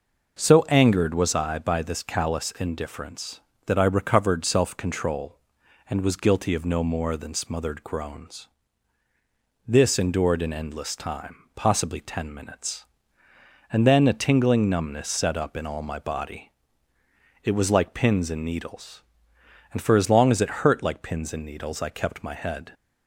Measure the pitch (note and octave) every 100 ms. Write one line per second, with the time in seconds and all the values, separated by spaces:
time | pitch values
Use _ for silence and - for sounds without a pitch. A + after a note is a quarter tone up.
0 | _ _ _ - - D#3 - C#3 B2+ F#2+
1 | E2 E2 F2 E2 D#2 D#2+ F2+ E2 E2 E2+
2 | - - D#2+ D#2+ - - F2+ D#2+ D#2 -
3 | D2 - - - _ _ - F#2+ F#2+ F#2+
4 | - A2 G2+ E2+ - F#2 F2+ - F2+ -
5 | F2 C#2+ C#2 _ _ _ _ _ _ G2+
6 | F#2+ F#2 A2 F#2+ - E2 F2 E2+ E2 E2
7 | E2 D#2+ D2+ C#2+ - E2 D#2+ D2 - D#2
8 | D2 D2+ D#2+ - - _ _ _ _ _
9 | _ _ _ _ _ _ - A#2+ B2+ -
10 | F#2 F#2 F2+ E2+ E2 D#2 D#2 D2 C#2+ -
11 | - D2 - - _ - A2 G2+ E2 D#2+
12 | - - D#2 D2 D2 - - - _ _
13 | _ _ _ _ _ _ _ A2+ A#2+ C#3
14 | C#3 A2 - C#3 B2 A#2+ G#2 F2 D#2+ C#2+
15 | - - F2 D#2+ D2+ D#2+ D#2 D2+ D2 C#2+
16 | D2+ D2 C#2+ D2 - _ _ _ _ _
17 | _ _ _ _ - G2+ F#2+ G2+ F2+ -
18 | A#2+ G2+ E2 D#2+ D#2+ E2+ - - - -
19 | _ _ _ _ _ - _ - - A2
20 | F#2 A2 B2+ G#2+ G#2 - D3+ B2+ E2 D#2
21 | - D#2+ D#2 D#2+ D#2 D2 D2+ D#2 D#2 -
22 | E2 - - D2 F2 D2 E2 _ _ _